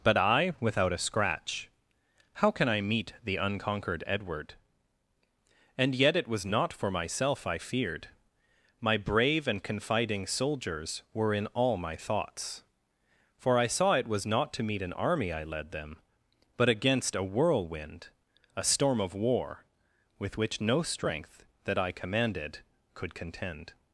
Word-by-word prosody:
But - - +6
I, 180 0 +5
without 100 -6 +2
a - - -3
scratch, - - -1 0.6
how 210 +1 +4
can 130 - +2
I 105 -2 +3
meet 105 +2 -1
the 95 0 -1
unconquered 100 +1 -2
Edward? - - -4 1.2
And 130 +1 +3
yet 140 +6 +6
it 165 -9 +1
was 110 -3 -3
not 110 +5 +1
for 100 - -3
myself 85 -3 -1
I - - -1
feared: - - -4 0.7
my 110 0 +3
brave 120 +9 +3
and 100 -6 0
confiding 110 -1 -1
soldiers 125 - -2
were 110 -1 +1
in 105 +1 -1
all 125 -1 +2
my 80 -4 -6
thoughts; - - -4 0.7
for 125 -1 +3
I 120 0 +4
saw 185 - +4
it - - +1
was 105 -1 -2
not 115 +8 +1
to 120 - -3
meet 105 -2 -3
an 90 -1 -5
army 85 - 0
I 80 -1 -5
led 75 -1 -8
them, 75 0 -9 0.6
but 120 0 +5
against 125 +3 +3
a 95 - -1
whirlwind, 90 - 0 0.5
a - - -4
storm 135 -7 +4
of 95 0 -3
war, 115 +5 -1 0.5
with 100 +1 -7
which 110 0 -1
no 120 +10 +3
strength 155 - -4 0.2
that - - 0
I - - +1
commanded 95 -6 -2 0.3
could - - -9
contend." - - -9
110 Hz, 155 wpm, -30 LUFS, 95-125 Hz, 1.2 s, But